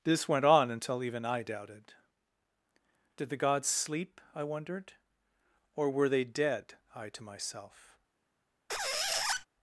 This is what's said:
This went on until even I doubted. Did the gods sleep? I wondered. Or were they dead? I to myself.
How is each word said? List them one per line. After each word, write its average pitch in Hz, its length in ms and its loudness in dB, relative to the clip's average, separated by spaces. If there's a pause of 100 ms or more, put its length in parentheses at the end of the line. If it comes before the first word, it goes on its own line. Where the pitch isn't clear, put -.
This 160 240 2
went 139 180 2
on 143 260 8
until 123 320 -4
even 120 220 -6
I 120 180 -2
doubted. 104 500 -12 (1200)
Did 139 120 -6
the 139 80 -4
gods 139 300 2
sleep? - 520 -4 (140)
I 151 100 -6
wondered. 156 500 -8 (840)
Or 143 160 0
were 139 180 4
they 131 140 4
dead? 127 500 -2 (220)
I 110 140 -12
to - 140 -16
myself. 101 720 -14 (1700)